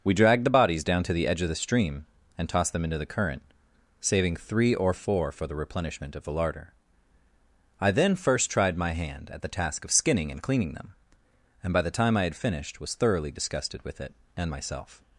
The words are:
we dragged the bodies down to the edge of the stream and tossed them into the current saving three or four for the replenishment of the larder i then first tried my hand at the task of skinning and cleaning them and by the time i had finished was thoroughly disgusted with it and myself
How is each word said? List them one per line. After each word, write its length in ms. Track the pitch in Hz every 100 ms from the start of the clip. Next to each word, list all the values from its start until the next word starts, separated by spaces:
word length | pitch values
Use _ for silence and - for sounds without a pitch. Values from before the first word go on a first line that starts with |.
we 100 | 95
dragged 300 | 95 110 120
the 120 | 127 135
bodies 280 | 107 80
down 200 | 76 90
to 100 | 90
the 140 | 85 71
edge 140 | 85
of 80 | 87
the 60 | 80
stream 500 | - 123 85 71 71 _ _ -
and 100 | 82
tossed 240 | 90 85
them 140 | 87 82
into 120 | 80
the 80 | 76
current 360 | - 92 65 _ _ _ _ _ _
saving 380 | - 98 90 82
three 360 | - 110 120
or 200 | 113 92
four 380 | 92 - 98 73
for 140 | - 78
the 100 | 76
replenishment 600 | 73 90 82 - 71 73
of 80 |
the 80 | 73
larder 420 | 78 82 73 - _ _ _ _ _ _ _ _ _ _ _
i 100 | 101
then 240 | 98 196 185
first 340 | - 127 -
tried 280 | - 95 85
my 140 | 87
hand 380 | 82 78 71 -
at 100 | 76
the 60 | -
task 360 | - 82 -
of 80 | -
skinning 400 | - - 117 76
and 100 | 69
cleaning 320 | - 135 82
them 200 | 65 - - _ _ _ _ _ _
and 120 | 92
by 80 | 90
the 100 | 85
time 240 | - 117 110
i 80 |
had 120 | 87 -
finished 440 | 127 78 71 -
was 140 | 76
thoroughly 380 | - 120 90 73
disgusted 520 | - - 67 - -
with 160 | - -
it 140 | 67 - _ -
and 120 | 165
myself 540 | 143 - 135 - - _